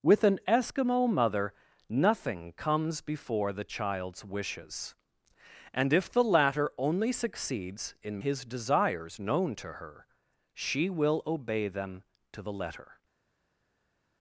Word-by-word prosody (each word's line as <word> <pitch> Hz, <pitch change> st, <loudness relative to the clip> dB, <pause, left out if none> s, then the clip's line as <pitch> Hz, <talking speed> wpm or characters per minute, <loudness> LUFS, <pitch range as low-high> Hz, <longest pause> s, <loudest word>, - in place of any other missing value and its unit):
With 210 Hz, -, +7 dB
an 200 Hz, -2 st, +6 dB
Eskimo 250 Hz, +2 st, +3 dB
mother 105 Hz, -, +2 dB, 0.3 s
nothing 115 Hz, -, +1 dB
comes 155 Hz, -, 0 dB
before 110 Hz, -9 st, -2 dB
the 105 Hz, +2 st, -6 dB
child's 95 Hz, -3 st, -5 dB
wishes, 100 Hz, 0 st, -6 dB, 0.8 s
and 135 Hz, +3 st, +2 dB
if 175 Hz, +2 st, +4 dB
the 245 Hz, 0 st, +5 dB
latter 150 Hz, -7 st, +4 dB
only 175 Hz, -, +1 dB
succeeds 115 Hz, -, -4 dB
in 105 Hz, -1 st, -7 dB
his 140 Hz, +5 st, -2 dB
desires 115 Hz, -8 st, 0 dB
known 135 Hz, -, 0 dB
to -, -, -10 dB
her, -, -, -15 dB, 0.5 s
she 160 Hz, +8 st, 0 dB
will 155 Hz, -3 st, +2 dB
obey 115 Hz, -10 st, -2 dB
them 95 Hz, -1 st, -7 dB, 0.3 s
to -, -, -10 dB
the 105 Hz, -, -7 dB
letter. 100 Hz, -, -9 dB
135 Hz, 120 wpm, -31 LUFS, 100-170 Hz, 0.8 s, With